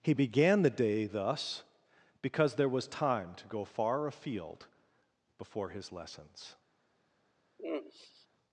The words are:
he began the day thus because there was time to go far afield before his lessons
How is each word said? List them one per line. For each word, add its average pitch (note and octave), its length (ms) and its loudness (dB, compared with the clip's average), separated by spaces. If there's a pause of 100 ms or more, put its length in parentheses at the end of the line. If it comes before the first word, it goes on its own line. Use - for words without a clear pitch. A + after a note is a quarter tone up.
he D#3 120 2
began C#3+ 520 6
the C#3 80 6
day G#2+ 360 2
thus G#2 580 -4 (560)
because C#3 340 2
there C#3 140 2
was B2+ 180 -2
time G#2+ 480 -2
to - 120 -18
go G#2 180 -6
far B2 420 -2
afield F#2+ 600 -10 (720)
before F#2+ 340 -8
his F#2 200 -14
lessons D#2+ 640 -16 (2000)